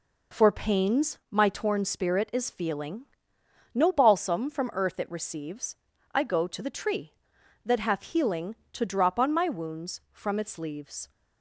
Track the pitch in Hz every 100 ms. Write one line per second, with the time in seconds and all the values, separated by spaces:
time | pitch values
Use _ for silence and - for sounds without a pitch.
0 | _ _ _ - 214 208 220 196 190 247
1 | 302 - _ 208 208 - 214 208 196 -
2 | 180 185 220 254 240 - 165 147 147 214
3 | 277 _ _ _ _ _ _ 233 339 330
4 | 240 190 - 180 269 - 254 190 190 185
5 | - 170 - 156 143 214 - - _ _
6 | _ - 269 170 175 - 233 - 427 392
7 | 160 _ _ _ _ _ 214 240 214 196
8 | - 330 262 165 175 226 _ - 202 190
9 | 185 233 269 311 359 185 160 160 170 -
10 | _ - 208 202 214 - 160 147 143 -
11 | - _ _ _